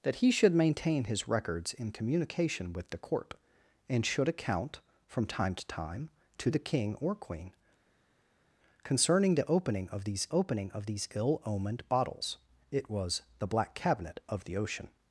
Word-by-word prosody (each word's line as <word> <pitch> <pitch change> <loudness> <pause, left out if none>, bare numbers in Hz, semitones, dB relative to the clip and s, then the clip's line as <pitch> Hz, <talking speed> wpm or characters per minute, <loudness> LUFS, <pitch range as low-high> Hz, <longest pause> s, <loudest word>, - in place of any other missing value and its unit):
that - - +1
he 255 0 +6
should 215 -6 +7
maintain 160 -3 +4
his 105 -3 -2
records 90 -7 -1
in 115 -4 -6
communication 145 - -1
with 90 0 -8
the - - -7
court, - - -4 0.5
and 120 -4 +1
should 140 +2 +2
account, 165 - -2 0.3
from - - -1
time 95 -1 -1
to - - -8
time, 85 - -7 0.3
to - - +1
the 150 - +2
king 105 -11 -1
or 170 +8 -1
queen, 90 - -11 1.3
concerning 170 +8 +6
the 140 -3 +3
opening 125 - +1
of 100 +1 -7
these 100 -2 -1
opening 130 - +1
of 105 -1 -8
these 105 -2 -3
ill 135 +9 +2
omened 105 +2 -3
bottles. 130 0 0 0.3
It 140 - -2
was 95 -5 -1 0.2
the - - -2
black - - 0
cabinet - - -1
of - - -5
the 85 - -7
ocean. 105 +1 -3
115 Hz, 165 wpm, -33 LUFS, 100-155 Hz, 1.3 s, should